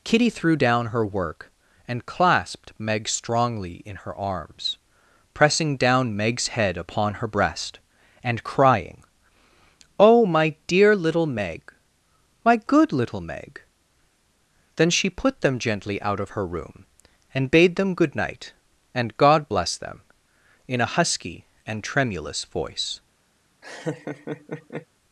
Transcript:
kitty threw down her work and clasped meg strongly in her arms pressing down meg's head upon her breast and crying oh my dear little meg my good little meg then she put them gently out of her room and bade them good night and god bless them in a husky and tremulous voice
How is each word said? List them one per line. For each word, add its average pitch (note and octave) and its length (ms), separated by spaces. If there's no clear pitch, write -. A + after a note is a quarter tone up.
kitty A3+ 260
threw E3 260
down A#2+ 320
her A2+ 180
work F#2 480
and A#2+ 200
clasped - 720
meg A2 300
strongly A#2 760
in G2+ 120
her - 180
arms F#2+ 640
pressing D3+ 420
down B2+ 400
meg's A2+ 320
head G2+ 280
upon G#2 380
her A2 140
breast - 520
and A#2+ 200
crying - 600
oh A3+ 280
my D#3+ 300
dear G#3 300
little E3 300
meg G2+ 460
my A#3+ 120
good D4 360
little A#2+ 280
meg - 400
then E3 140
she F#3+ 200
put - 320
them C3+ 160
gently G#2 420
out G2+ 200
of G2 100
her G2+ 160
room E2+ 400
and C3+ 160
bade F3 260
them G3 180
good E3+ 220
night - 380
and A#2 240
god D3+ 320
bless F2+ 280
them - 280
in B2 140
a A#2 60
husky - 580
and A2 180
tremulous F2+ 600
voice - 540